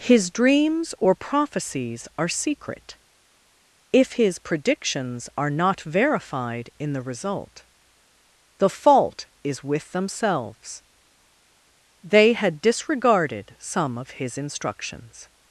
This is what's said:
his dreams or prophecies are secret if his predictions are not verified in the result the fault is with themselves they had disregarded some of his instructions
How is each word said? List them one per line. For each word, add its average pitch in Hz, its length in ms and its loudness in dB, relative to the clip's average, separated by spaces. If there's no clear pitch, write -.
his 202 300 4
dreams 294 640 2
or 185 160 4
prophecies 143 920 -4
are 165 100 -2
secret - 720 -6
if 254 200 6
his 202 260 0
predictions 139 1000 -4
are 147 140 -2
not 175 300 0
verified 151 1000 -2
in 147 140 -4
the 135 100 -6
result 131 640 -8
the 196 100 2
fault 240 600 4
is 139 200 -6
with 143 280 -4
themselves 180 920 -4
they 214 300 6
had 180 280 -2
disregarded 214 1000 0
some 131 400 -4
of - 180 -14
his 131 220 -6
instructions - 880 -10